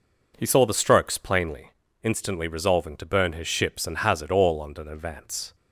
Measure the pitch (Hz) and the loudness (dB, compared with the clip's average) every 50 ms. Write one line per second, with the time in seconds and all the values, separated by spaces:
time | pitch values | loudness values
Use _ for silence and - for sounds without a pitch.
0 | _ _ _ _ _ _ _ - 110 - - 139 123 101 98 - - - 123 95 | _ _ _ _ _ _ _ -6 -4 4 6 6 6 6 2 -2 4 6 6 6
1 | - - - - - - 98 90 87 80 73 67 - - _ _ _ _ _ _ | 6 2 -8 -8 -2 0 0 0 0 -2 -6 -10 -14 -20 _ _ _ _ _ _
2 | - 113 110 - - - 98 85 82 82 80 80 82 98 90 87 80 80 73 - | -4 -2 -2 -2 -4 -6 -4 -4 -4 -6 -6 -2 2 2 2 2 0 -4 -12 -12
3 | 82 80 98 98 92 87 78 85 82 - - - 98 82 _ - - 87 82 - | -8 -2 0 2 2 0 -2 -6 -6 -6 -2 -2 -2 -2 _ -6 -8 -6 -6 -2
4 | - 110 95 76 76 - 92 98 95 87 80 76 76 73 73 - 78 76 76 78 | 0 0 0 0 -2 0 2 4 4 4 2 -2 -8 -12 -12 -14 -12 -12 -12 -10
5 | 82 82 76 - _ - - - - - _ _ _ _ | -10 -10 -10 -12 _ -10 -10 -10 -10 -12 _ _ _ _